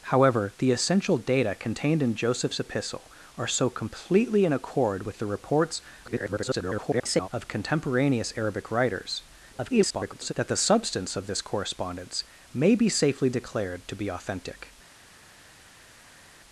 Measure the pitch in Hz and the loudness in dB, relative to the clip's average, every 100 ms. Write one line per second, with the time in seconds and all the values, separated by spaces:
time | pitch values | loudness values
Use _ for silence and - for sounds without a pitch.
0 | - 135 135 117 101 - 127 120 - 190 | 2 6 6 6 0 0 2 2 4 2
1 | 202 147 107 131 110 - 117 107 143 160 | 4 0 2 2 2 0 -4 -2 2 2
2 | 127 107 117 123 139 - 127 113 - - | 2 2 0 0 -2 -2 -4 -4 -6 -10
3 | - - - - 117 - 127 - 110 - | -14 -20 -18 -8 -4 0 0 0 -8 -8
4 | - 190 240 214 185 135 - - 117 95 | 2 2 4 4 4 2 -2 0 2 0
5 | 101 - 104 101 - 147 165 - - - | -6 -6 -6 -6 0 2 2 -4 -12 -20
6 | - - - 101 107 123 92 107 - 127 | -6 -4 -2 -4 -2 -2 -2 -4 0 0
7 | - 165 - 117 - 110 98 156 151 127 | 0 -2 -2 -8 -6 -6 -2 -2 0 2
8 | 143 120 101 - 110 98 - 113 123 95 | 2 2 -2 -4 -4 -4 -2 0 0 -2
9 | - - - - - - 120 240 190 101 | -6 -10 -10 -20 -16 -10 0 2 2 0
10 | 98 - - 147 120 113 - 220 - 107 | -6 -8 -6 -4 -2 0 4 2 2 -4
11 | 92 - 98 95 - 107 92 - 92 90 | -4 -6 -4 -6 -4 -4 -4 -6 -8 -8
12 | 90 - - - - 120 165 240 226 - | -8 -10 -10 -20 -10 2 4 6 4 4
13 | 147 135 131 123 - 120 95 90 - 101 | 2 4 0 0 -4 -6 -4 -6 -10 -6
14 | 101 87 - 95 - - - - - - | -6 -6 -6 -6 -8 -14 -20 -20 -20 -20
15 | - - - - - - - - - - | -20 -20 -20 -20 -20 -20 -20 -20 -20 -20
16 | - - - - - | -20 -20 -20 -20 -20